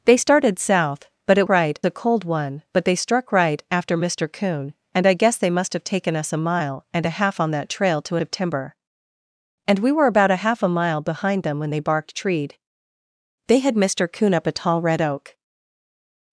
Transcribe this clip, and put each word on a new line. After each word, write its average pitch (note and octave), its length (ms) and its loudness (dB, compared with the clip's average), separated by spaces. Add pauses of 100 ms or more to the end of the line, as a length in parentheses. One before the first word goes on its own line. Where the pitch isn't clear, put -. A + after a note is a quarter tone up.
They B3 120 8
started C#4 420 2
south D#3+ 480 -2 (200)
but G3 100 6
it G3 100 2
right E3+ 380 2
a F3 60 0
cold A#3 340 -2
one, D3+ 360 -4 (120)
but F#3 120 0
they F#3 120 2
struck - 340 -2
right E3+ 400 2
after F3+ 260 0
Mister E3+ 300 -4
'Coon, D3+ 460 -6 (200)
and F#3+ 140 2
I F#3+ 60 6
guess A3 240 2
they F3+ 140 0
must F3+ 220 -2
have F3 120 -6
taken F3 320 -4
us D#3 160 -6
a D#3 60 -2
mile D#3+ 540 -4
and E3+ 120 -2
a E3 120 -4
half G3 220 -2
on D#3+ 120 0
that D3 180 -4
trail F3 320 0
to E3+ 180 -6
of D#3+ 120 -4
timber, D3+ 440 -6 (920)
and G3+ 120 2
we B3 140 2
were D4+ 140 4
about G3 240 4
a F3+ 120 0
half F3 200 -2
a F#3 60 2
mile E3+ 320 0
behind F#3+ 420 -2
them D3 160 -2
when D3+ 100 -4
they D3+ 100 -2
barked D#3 360 -4
treed. D#3 400 -4 (920)
They A#3+ 120 4
had C4 180 0
Mister F#3+ 300 0
'Coon G3+ 260 0
up E3 140 0
a D#3 40 0
tall E3+ 300 0
red E3 220 0
oak. - 340 -6 (1040)